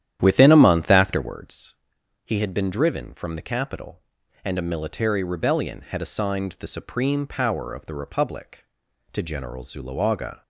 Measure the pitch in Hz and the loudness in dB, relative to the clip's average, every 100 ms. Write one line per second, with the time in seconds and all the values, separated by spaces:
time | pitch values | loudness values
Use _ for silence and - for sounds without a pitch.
0 | _ _ 95 - 139 156 110 85 - 95 | _ _ 4 8 8 10 8 6 6 6
1 | 95 - 58 50 - - - _ _ _ | 6 0 -4 -10 -14 -14 -14 _ _ _
2 | _ _ _ 104 101 95 98 95 160 90 | _ _ _ -2 0 -2 -2 2 0 0
3 | 58 - 85 85 - 123 139 - - - | -10 -8 -6 -6 -6 -6 -4 -8 -12 -16
4 | _ _ _ _ 101 90 85 82 78 - | _ _ _ _ -4 -2 -2 -4 -4 -2
5 | 113 101 90 87 120 156 82 55 - 85 | -2 0 -2 -2 -2 -2 -4 -10 -10 -6
6 | 85 - 101 98 98 - - - - - | -4 -2 -2 -2 -4 -8 -10 -10 -8 -4
7 | 135 143 143 - 123 82 60 57 - 73 | -2 -2 -4 -4 -2 -2 -6 -10 -10 -10
8 | - - 147 73 - - _ _ _ _ | -6 -4 -4 -4 -12 -20 _ _ _ _
9 | _ - 82 73 62 64 65 73 65 67 | _ -6 -4 -6 -6 -10 -10 -10 -8 -2
10 | 104 104 53 - | -2 -2 -6 -10